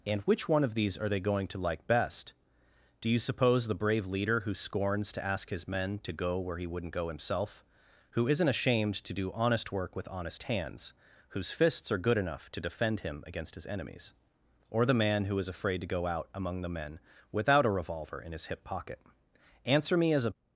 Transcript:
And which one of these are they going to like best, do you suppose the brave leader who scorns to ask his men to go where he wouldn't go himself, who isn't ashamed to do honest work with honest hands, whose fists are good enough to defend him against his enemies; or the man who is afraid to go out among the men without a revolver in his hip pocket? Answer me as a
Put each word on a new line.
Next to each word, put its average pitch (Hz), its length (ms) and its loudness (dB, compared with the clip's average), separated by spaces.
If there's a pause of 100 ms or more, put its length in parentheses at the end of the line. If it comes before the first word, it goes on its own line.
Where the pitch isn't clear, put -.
And 104 160 0
which - 280 2
one 151 140 6
of 117 100 0
these 104 240 2
are 107 120 -2
they 101 100 2
going 98 280 0
to - 120 -8
like 85 280 -2
best, 117 460 0 (680)
do 113 80 0
you 117 80 4
suppose 123 500 4
the 107 80 2
brave 107 300 2
leader 101 360 0
who 101 120 -4
scorns 101 600 -2
to - 120 -6
ask 98 240 -2
his 90 180 -6
men 95 360 -2
to 92 100 -6
go 90 240 -2
where 87 220 -4
he 87 80 -4
wouldn't 85 260 -6
go 85 160 -2
himself, 92 540 -4 (480)
who 120 160 2
isn't 151 200 4
ashamed 113 460 2
to - 200 -6
do 95 180 -2
honest 117 400 0
work 92 240 -4
with 92 120 -6
honest 87 360 -6
hands, 82 500 -4 (360)
whose 98 200 -4
fists - 420 2
are 104 60 2
good 110 200 4
enough 87 340 -4
to - 100 -8
defend 107 380 -2
him 73 260 -6
against 85 300 -8
his 90 100 -10
enemies; - 480 -8 (560)
or 117 160 4
the 131 80 4
man 107 320 4
who 98 140 0
is 92 100 -2
afraid 92 320 -2
to 90 60 -6
go 87 180 -2
out 85 300 -4
among 92 260 -4
the 87 80 -4
men 78 300 -8 (320)
without 139 340 4
a 110 60 4
revolver 80 500 -4
in 82 120 -10
his 80 140 -6
hip - 160 -6
pocket? - 380 -8 (640)
Answer 151 320 4
me 170 160 4
as 131 140 2
a - 140 -6 (140)